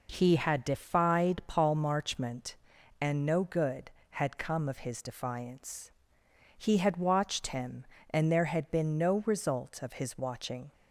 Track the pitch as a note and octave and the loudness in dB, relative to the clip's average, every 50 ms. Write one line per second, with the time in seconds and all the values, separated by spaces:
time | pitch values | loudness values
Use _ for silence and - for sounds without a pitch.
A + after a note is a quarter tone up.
0 | _ - - - F#3 F3+ E3+ C#3+ - E3 D3+ C3+ - - C#3 - - - - F3 | _ -14 0 4 6 6 6 6 4 2 0 0 0 -2 -4 -4 -4 0 2 2
1 | E3+ E3+ E3+ E3+ F3 F3+ F3+ - - - - F3 D#3+ D3+ D3+ D3+ D3+ D3 D3 D3+ | 4 4 4 4 4 2 0 -2 -6 -2 2 2 4 4 4 2 2 0 0 0
2 | - - - - B2+ A#2+ A#2+ B2+ - - - - _ _ - - - - - _ | -2 -4 -4 -4 -4 -4 -6 -8 -12 -14 -16 -16 _ _ -20 -20 -20 -20 -8 _
3 | C#3+ D3 D3 D3 C#3+ D3 D#3+ F3+ F#3+ F3+ - F3 D#3 C3 C3 C3+ - - - - | -2 0 0 0 2 2 2 2 2 0 0 0 0 0 -2 -6 -12 -18 -20 -20
4 | _ _ - - D3 C3+ - - - - D#3+ E3 D#3 C#3 C3 - - B2 A#2 - | _ _ -4 -2 -2 -2 -2 -6 -4 -2 -2 0 0 -2 -4 -6 -6 -8 -8 -8
5 | - - - - - B2+ A#2+ A#2+ B2 A#2+ B2+ C3+ - - - - - - _ _ | -10 -14 -10 -6 -6 -6 -6 -6 -8 -10 -12 -14 -14 -14 -14 -14 -14 -18 _ _
6 | _ _ _ _ _ _ _ _ _ - _ - - G#3+ G#3+ G3 F3+ G3+ F3 F3 | _ _ _ _ _ _ _ _ _ -20 _ -4 2 2 4 4 4 2 2 2
7 | F3+ F3+ F#3 F#3+ G3+ - - - - - - C3 B2 B2+ B2 B2 B2+ - - - | 2 4 4 4 2 0 -4 -6 -6 -6 -6 -6 -6 -6 -10 -12 -14 -16 -20 -20
8 | - - - D#3 D#3 D#3+ E3 E3 E3+ D3 D#3+ E3 D3 _ - D#3+ D#3 D#3 D#3 D#3 | -12 -2 0 2 4 4 4 4 2 2 0 -2 -2 _ -2 0 0 0 0 2
9 | E3 F3+ G3 G#3 G#3 A3+ G#3+ F#3+ - D#3 C3+ B2 C3 - - - C#3 B2 - - | 2 2 2 2 2 0 0 0 0 -2 -2 -2 -4 -8 -12 -12 -10 -10 -6 -6
10 | C3+ B2 - - C3 B2+ A#2+ - - - B2 B2+ B2+ C#3+ _ _ _ _ | -6 -6 -4 -6 -6 -6 -6 -8 -8 -8 -8 -10 -10 -16 _ _ _ _